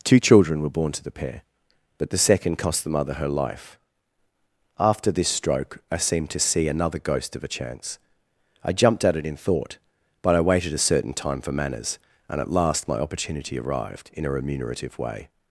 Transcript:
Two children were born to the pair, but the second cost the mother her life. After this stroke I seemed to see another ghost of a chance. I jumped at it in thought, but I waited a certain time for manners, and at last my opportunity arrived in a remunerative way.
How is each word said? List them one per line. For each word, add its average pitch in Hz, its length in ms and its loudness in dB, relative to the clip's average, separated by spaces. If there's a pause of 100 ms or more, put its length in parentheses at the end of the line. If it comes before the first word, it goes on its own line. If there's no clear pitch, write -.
Two 127 160 8
children 80 420 8
were 76 80 -2
born 78 240 -2
to - 100 -12
the - 80 -12
pair, 64 320 -10 (540)
but 82 120 -4
the 95 80 -4
second 90 400 4
cost - 260 -2
the - 60 -6
mother 73 240 0
her 71 140 -4
life. 71 500 -4 (1000)
After 104 320 4
this 85 180 0
stroke - 500 -2 (120)
I 82 60 -4
seemed 82 340 -2
to 78 80 -6
see 80 280 0
another 78 320 -2
ghost 69 360 -4
of - 80 -10
a 67 40 -10
chance. - 520 -10 (640)
I 90 100 -2
jumped 113 320 4
at 87 100 4
it 78 120 -6
in 76 100 -6
thought, - 400 -2 (460)
but 87 120 4
I 85 60 4
waited 87 320 2
a 76 140 0
certain 65 260 0
time 69 280 -6
for 73 100 -6
manners, 67 480 -6 (300)
and 71 120 -4
at 58 80 -6
last 82 380 0
my 60 120 -2
opportunity 69 600 -6
arrived 60 540 -6
in 78 120 -6
a 69 60 -2
remunerative 65 680 -6
way. 55 340 -8 (180)